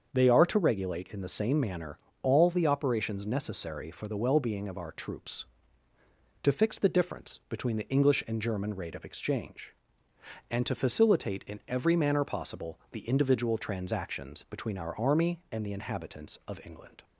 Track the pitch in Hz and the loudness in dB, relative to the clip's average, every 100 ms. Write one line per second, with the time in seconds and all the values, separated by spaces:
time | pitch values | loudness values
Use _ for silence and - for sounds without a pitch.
0 | _ 127 127 123 175 208 165 98 92 85 | _ 4 6 8 6 4 2 2 -2 -4
1 | 92 98 92 - 107 151 113 87 78 73 | -6 -4 0 2 2 2 2 -2 -6 -10
2 | _ _ 135 139 175 170 156 143 139 117 | _ _ 2 6 6 4 0 2 0 0
3 | - 101 101 131 - - 82 76 76 - | -2 -4 -2 -2 0 0 0 -4 -10 -8
4 | 104 104 120 147 123 101 101 92 82 - | -6 -2 2 2 2 -2 -4 -6 -8 -8
5 | - 82 - - - _ _ _ _ _ | -8 -8 -6 -8 -10 _ _ _ _ _
6 | _ _ _ _ - 135 220 - 185 180 | _ _ _ _ 0 2 0 2 2 2
7 | 175 65 - - _ 113 123 110 - 135 | 0 -6 -10 -14 _ -4 -2 -2 0 4
8 | 143 139 - 110 113 104 104 95 85 87 | 4 2 -2 -4 -2 -2 -4 -6 -8 -8
9 | - - - 135 - - - _ _ _ | -10 -6 -2 -2 -4 -14 -20 _ _ _
10 | _ _ - - _ 117 123 127 127 - | _ _ -20 -20 _ -2 0 2 4 6
11 | 226 190 - 98 - 104 - 127 156 170 | 6 4 2 -6 -6 -12 -4 0 2 2
12 | 147 147 143 92 78 87 82 - _ 113 | 2 2 0 -2 -4 -4 -8 -10 _ -8
13 | - 135 135 120 117 110 - 95 92 101 | 0 2 4 2 2 -2 -2 -4 -2 -4
14 | - - 67 73 - - 110 95 82 - | -4 -8 -8 -12 -10 -8 -6 -4 -6 -2
15 | 123 156 170 170 _ 113 104 101 - 101 | 0 2 0 -4 _ -6 -4 -6 -4 -6
16 | 78 - 73 - - 92 87 80 - - | -6 -12 -10 -10 -10 -12 -12 -16 -18 -20
17 | _ | _